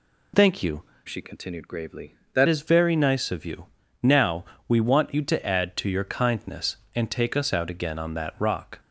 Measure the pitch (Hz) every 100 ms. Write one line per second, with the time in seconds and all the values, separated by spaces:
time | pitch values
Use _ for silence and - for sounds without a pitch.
0 | _ _ _ - 202 - 85 76 - _
1 | - 95 - - 95 85 80 85 80 78
2 | 78 _ _ 131 143 156 - 170 170 160
3 | 143 135 - 87 85 78 - _ _ _
4 | 123 143 101 85 - - - 117 113 139
5 | 147 143 147 156 104 92 90 - 101 95
6 | 98 - 123 117 - 80 - - _ 120
7 | 117 - 120 143 143 87 85 90 87 78
8 | 80 80 80 - 107 92 - - _